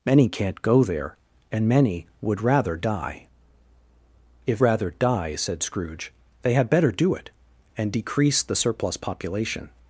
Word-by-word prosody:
"Many 130 -2 +6
can't 95 -3 -5
go 125 +4 +6
there; - - -5 0.4
and 110 0 +1
many 115 -11 +3
would 105 -1 -2
rather 125 -7 +2
die." 100 +2 -5 1.2
"If 130 - +1
rather 110 -7 +3
die," 115 -12 0
said - - -2
Scrooge, 80 -2 -6 0.3
"they 125 -1 +2
had 130 -4 +3
better 155 -5 +4
do - - +1
it, - - -15 0.4
and 105 -2 -3
decrease 145 +6 +2
the - - -4
surplus - - 0
population. 105 +3 -6
110 Hz, 145 wpm, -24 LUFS, 100-130 Hz, 1.2 s, Many